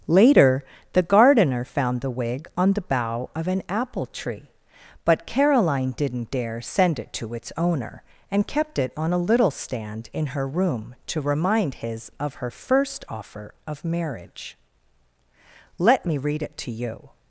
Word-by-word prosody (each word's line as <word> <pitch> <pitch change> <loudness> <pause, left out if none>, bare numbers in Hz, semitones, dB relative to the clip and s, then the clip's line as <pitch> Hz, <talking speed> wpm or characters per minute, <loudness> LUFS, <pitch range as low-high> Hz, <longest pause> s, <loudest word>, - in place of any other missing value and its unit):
Later 165 - +7 0.3
the 185 - +5
gardener 200 - +6
found 125 -2 -2
the 135 - -3
wig 125 +4 -4
on 190 +2 +4
the 210 - -3
bough 120 -6 -2
of 160 +2 -4
an 185 0 -1
apple 235 +6 -3
tree, - - -8 0.6
but - - +3
Caroline 200 - +3
didn't 125 -4 -4
dare 115 -3 -3
send 170 +3 +1
it 110 - -11
to 115 0 -6
its 115 0 -8
owner 165 -8 -2 0.3
and 200 +1 +1
kept 305 +1 -2
it 130 -1 0
on 160 +3 -1
a - - +2
little 215 +3 +3
stand 110 -3 -8
in 155 - -2
her 135 0 -3
room 135 - -2
to 155 - -2
remind 155 +3 +1
his 115 0 -8
of 145 -1 -4
her 125 - -5
first 270 - -1
offer 105 -1 -11
of 150 +1 -8
marriage. 165 - -6 1.2
Let 235 +8 +4
me 160 -4 0
read 150 +2 -3
it 150 0 -7
to 135 - -6
you." 115 0 -8
145 Hz, 165 wpm, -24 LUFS, 125-185 Hz, 1.2 s, Later